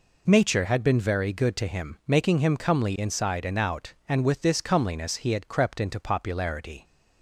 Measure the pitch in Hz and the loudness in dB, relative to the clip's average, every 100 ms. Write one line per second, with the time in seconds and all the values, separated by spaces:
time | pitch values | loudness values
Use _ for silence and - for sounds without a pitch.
0 | _ _ - 214 - - 90 123 117 127 | _ _ 4 6 6 0 2 2 4 2
1 | 101 101 95 98 123 - 95 92 76 - | 2 0 -2 0 0 0 -6 -6 -8 -10
2 | - 147 190 170 156 147 - 156 107 98 | 0 2 2 2 2 0 0 0 0 -2
3 | 104 - 104 90 90 101 101 80 - - | -4 -2 -2 -2 -4 -2 -2 -4 -10 -20
4 | - 139 127 143 165 160 - 180 107 80 | -4 0 0 2 0 -2 0 0 2 -2
5 | 82 - 123 107 - - 123 - 101 101 | -6 -4 -2 -4 -4 -2 -2 0 -6 -6
6 | - 95 - 90 87 76 82 71 _ _ | -4 -4 -2 -4 -4 -6 -12 -16 _ _
7 | _ _ | _ _